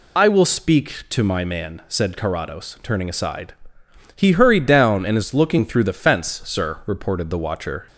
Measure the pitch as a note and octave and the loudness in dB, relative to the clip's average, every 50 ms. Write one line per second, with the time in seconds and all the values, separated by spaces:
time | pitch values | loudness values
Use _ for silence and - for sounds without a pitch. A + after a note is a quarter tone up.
0 | _ _ _ F3+ G3+ G#3+ G3+ G3 F3+ - - - - - D#3+ D3 D3 - - - | _ _ _ 2 4 4 6 4 4 2 0 -4 0 2 2 2 2 -2 -16 -18
1 | - - - - A2 G2 F#2 F2+ F2+ F2 F2 E2+ E2 D#2+ E2 E2 - _ - - | -12 -6 -2 0 0 0 0 -2 -2 -4 -4 -6 -8 -10 -12 -16 -14 _ -4 -4
2 | A2 F#2+ F2 - - G2+ F2+ E2+ D#2+ D#2 D#2 D#2 - - - - - - A2+ F#2+ | -4 -4 -4 -4 -4 -4 -4 -4 -6 -8 -10 -14 -16 -16 -18 -16 -6 -4 -4 -4
3 | F2+ F2 E2+ - F2+ E2 - E2 F2+ - - _ - - - - - _ _ - | -4 -6 -6 -6 -6 -6 -6 -8 -14 -16 -18 _ -20 -20 -20 -20 -20 _ _ -20
4 | _ - _ - - G3 F3 F3+ B3 B3+ A3+ F#3 C3+ A#2+ C#3+ C#3+ B2+ A2+ G#2 F#2+ | _ -20 _ 0 2 2 6 6 6 6 6 2 4 4 6 6 6 4 4 0
5 | F#2 G2+ A2 A2 G2+ - - C#3 D#3+ D#3+ - - A2 - - B2 A2 G2 F#2 - | 0 0 0 0 -2 0 0 0 0 2 2 -2 -2 0 0 0 0 0 -2 0
6 | - D#3+ C3+ F2 D#2+ - - - - - - G2 F2+ D#2 D#2+ - - - G2+ G2 | 2 2 2 2 -2 -8 -10 -12 -12 -8 -6 -4 -4 -4 -6 -10 -8 -8 -8 -6
7 | - - F#2+ F2 E2+ D#2+ F2+ E2+ D#2+ D#2 D#2 - - - C#2 D#2 - _ _ | -4 -6 -4 -4 -4 -6 -6 -6 -4 -6 -8 -8 -8 -10 -10 -10 -12 _ _